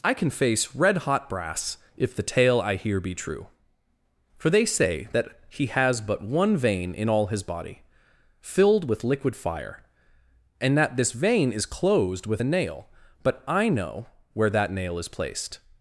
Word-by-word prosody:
"I 245 - +4
can 190 - -1
face 115 -4 +1
red 185 +7 +4
hot 140 -4 -1
brass, 85 -4 -4 0.2
if - - -2
the - - -3
tale 125 -1 +4
I 105 -4 0
hear 100 0 -2
be 95 0 -6
true. 90 - -8 0.9
For 160 - +1
they 215 +6 +5
say 220 -1 +1
that - - -2
he 140 - -3
has 130 -1 +2
but 105 0 -4
one 175 - +2
vein 95 - 0
in 110 +1 -2
all 105 -1 +3
his 105 -2 -4
body, 85 -4 -10 0.6
filled 205 - +4
with 110 +1 -2
liquid 135 -1 -1
fire; 85 -5 -8 0.8
and 135 +3 +3
that 150 -4 +3
this 125 -1 +3
vein 160 - +2
is 105 -3 -2
closed 95 - 0
with 110 +2 -2
a 120 - -1
nail; 175 +5 -2 0.3
but - - 0
I - - +2
know - - -3 0.3
where 110 -1 +2
that 105 -3 +1
nail 90 -2 -5
is 85 - -6
placed. - - -6
115 Hz, 180 wpm, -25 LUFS, 100-145 Hz, 0.9 s, they